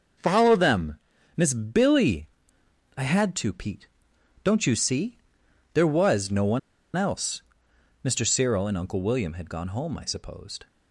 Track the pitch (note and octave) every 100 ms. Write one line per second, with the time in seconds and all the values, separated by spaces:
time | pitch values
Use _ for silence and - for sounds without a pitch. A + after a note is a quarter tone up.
0 | _ _ F3+ G3+ A#3 A3 F3 G2+ D#2 D2
1 | _ _ _ - D#3+ A#2+ G#2+ G3 C4+ D4+
2 | F3 D#2+ D2+ _ _ _ _ _ _ -
3 | C3 F#3 G#3 - A2+ - G#2+ - - _
4 | _ _ _ _ - G#3+ - A2+ - C3
5 | A3+ - _ _ _ _ _ D3 E3 D3
6 | G3 G#2+ F#2+ G2+ G2+ A#2+ _ _ _ E3+
7 | G3 - - - _ _ _ _ _ _
8 | C3 - A2+ - B2+ G#2 G2+ F#2+ F2+ G2
9 | F#2+ C3 F2 E2+ E2 E2 F2+ G#2 E3 -
10 | - - - - - - - _ _